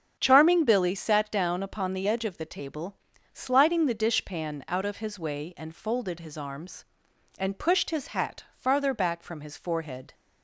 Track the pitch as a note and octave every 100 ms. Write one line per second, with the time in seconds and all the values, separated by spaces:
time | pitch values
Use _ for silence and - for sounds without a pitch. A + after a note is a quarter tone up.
0 | _ _ - C4+ D#4+ F4+ C4 G3+ F3+ F#3+
1 | - G#3 G#3+ G#3 F3 F3+ G3 - F#3 F#3
2 | G3 A3 G#3+ E3+ D#3 - C#3 D3 F3+ -
3 | _ _ _ - - B3+ D#4 E4+ D4+ A3
4 | A3 - - F3+ D#3 D3 - F3+ G3+ G3+
5 | A3 G3+ D#3+ D3 D#3 - D#3 D#3+ G#3+ B3
6 | G3 E3+ E3 D3+ C#3+ C#3 F3 - - _
7 | _ _ _ - F#3+ G3 D#4 F#4 - D#4
8 | - G#3 D#3 - - _ C4 C#4+ C#4 B3+
9 | F3+ E3+ - D#3 D3 - F3+ E3 D3 B2+
10 | C3 _ _ _